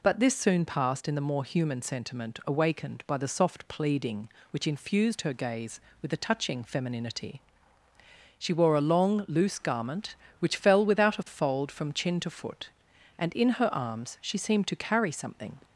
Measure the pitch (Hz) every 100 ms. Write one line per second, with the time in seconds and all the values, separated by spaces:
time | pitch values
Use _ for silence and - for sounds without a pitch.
0 | 202 208 254 - 208 180 160 147 131 135
1 | - 147 143 143 131 175 160 127 - 131
2 | 113 123 113 - - 143 160 156 - -
3 | - 139 135 - 180 - - - 151 143
4 | 123 104 107 - - 156 160 147 - 202
5 | 226 214 160 123 123 113 113 - - _
6 | 147 160 - 220 - 127 117 139 123 120
7 | 117 - 110 139 _ _ _ _ _ _
8 | - - - _ - 160 165 151 147 170
9 | 190 208 196 160 196 - - 120 117 170
10 | - - - _ 170 - 208 196 208 208
11 | 214 - - - 147 135 143 - 151 143
12 | 180 175 165 - - - - _ _ _
13 | - - 170 - 240 233 240 - 120 113
14 | 127 - - 202 - 214 196 - - 220
15 | 208 - 127 - 107 135 -